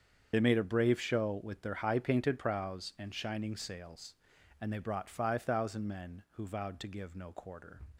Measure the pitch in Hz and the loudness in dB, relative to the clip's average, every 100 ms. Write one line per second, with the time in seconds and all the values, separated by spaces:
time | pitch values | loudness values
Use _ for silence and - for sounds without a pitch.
0 | _ _ _ 110 120 113 95 117 117 117 | _ _ _ 6 8 6 6 4 6 4
1 | - 117 107 101 107 101 107 98 107 120 | 4 2 2 -2 -6 -6 -6 -2 2 2
2 | 127 127 139 127 117 101 95 92 - - | 4 4 4 2 0 0 -2 -6 -10 -8
3 | 101 - 110 107 107 107 - 90 85 82 | -8 -4 -4 -2 -2 -4 -6 -8 -10 -14
4 | - _ _ _ - - 107 107 95 101 | -16 _ _ _ -20 -8 -4 -4 -2 -4
5 | - - 113 117 - 113 113 110 104 95 | -4 0 2 2 2 0 0 -2 -4 -4
6 | 90 87 - - 101 101 98 92 104 98 | -8 -12 -14 -10 -6 -4 -4 -6 -10 -8
7 | 92 90 87 - 95 87 85 95 - | -8 -10 -10 -12 -12 -14 -14 -16 -16